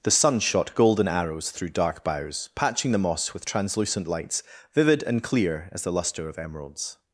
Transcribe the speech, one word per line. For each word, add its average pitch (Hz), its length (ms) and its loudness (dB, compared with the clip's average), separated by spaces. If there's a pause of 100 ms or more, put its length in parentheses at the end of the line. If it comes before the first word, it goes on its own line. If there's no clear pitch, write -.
The - 80 2
sun 135 280 4
shot - 340 0
golden 107 340 6
arrows 82 440 -2
through 87 260 -6
dark 82 260 0
boughs, 73 520 -4
patching 127 360 0
the 107 60 2
moss 90 380 0
with - 100 -10
translucent 101 640 -2
lights, 82 340 -4 (300)
vivid 151 320 4
and 117 180 0
clear 87 520 -2
as 90 80 -8
the 90 100 -2
lustre 85 380 -4
of 78 80 -12
emeralds. 78 580 -10 (180)